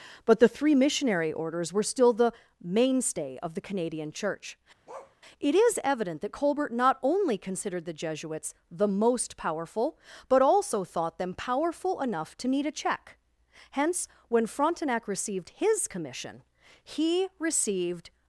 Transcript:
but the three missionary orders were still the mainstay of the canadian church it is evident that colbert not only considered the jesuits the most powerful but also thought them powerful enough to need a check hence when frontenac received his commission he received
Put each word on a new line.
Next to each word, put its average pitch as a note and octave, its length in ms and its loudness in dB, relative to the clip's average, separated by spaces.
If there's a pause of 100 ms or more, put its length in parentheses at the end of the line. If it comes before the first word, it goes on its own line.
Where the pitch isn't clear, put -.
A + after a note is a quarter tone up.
(240)
but A3+ 140 6
the A#3+ 80 8
three D4 280 2
missionary B3 560 2
orders D#3+ 400 -4
were G3+ 120 0
still B3 300 4
the A#3 200 2 (280)
mainstay F#3+ 800 0
of E3 120 -8
the F3+ 80 -6
canadian D#3+ 500 -6
church - 460 -6 (800)
it C#4+ 160 0
is A4 280 4
evident G#3 380 -2
that G#3 120 -8
colbert C#4+ 400 0
not B3+ 300 2
only D#4 340 2
considered F3+ 480 -8
the E3+ 80 -8
jesuits D#3 600 -8 (180)
the F3 160 0
most A3 500 0
powerful F#3 640 -4 (280)
but C4 140 6
also C#4 420 4
thought E3 340 -4
them F3+ 160 -4
powerful D#4+ 680 -2
enough E3+ 360 -4
to B3 100 -6
need C4+ 180 0
a D4+ 60 -4
check - 460 -6 (540)
hence D#4 360 -2 (200)
when A#3 180 2
frontenac C#4+ 600 -2
received F#3+ 440 -6 (140)
his G#4+ 220 0
commission B2+ 560 -10 (400)
he E4+ 440 -2 (100)
received F#3 720 -4 (200)